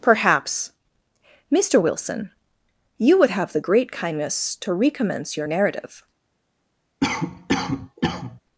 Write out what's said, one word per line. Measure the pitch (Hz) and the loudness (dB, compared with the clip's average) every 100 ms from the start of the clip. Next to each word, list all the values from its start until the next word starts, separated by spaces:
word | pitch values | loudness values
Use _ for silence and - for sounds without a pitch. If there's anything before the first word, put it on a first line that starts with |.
Perhaps, | - 220 208 151 - - - _ _ _ _ _ _ _ _ | 4 4 4 2 0 -6 -8 _ _ _ _ _ _ _ _
Mister | 311 403 247 | 0 4 4
Wilson, | 165 - - - 190 _ _ _ _ _ _ _ | 2 -2 -6 -8 -10 _ _ _ _ _ _ _
you | 233 381 | 4 6
would | 285 | 4
have | 190 170 | 2 -2
the | 151 | -4
great | 147 214 247 | 2 2 0
kindness | - 170 156 147 - - - | -6 -6 -4 -4 -4 -4 -6
to | - | -4
recommence | 180 277 285 208 - 147 | 0 0 0 -4 -4 -6
your | - | -6
narrative. | 147 165 202 - - - _ _ _ _ _ _ _ _ _ _ - - - - - - - 131 - - - - 120 - _ | -4 0 0 -2 -14 -20 _ _ _ _ _ _ _ _ _ _ -4 -2 -6 -8 -4 -4 -2 -8 -8 -4 -4 -4 -12 -16 _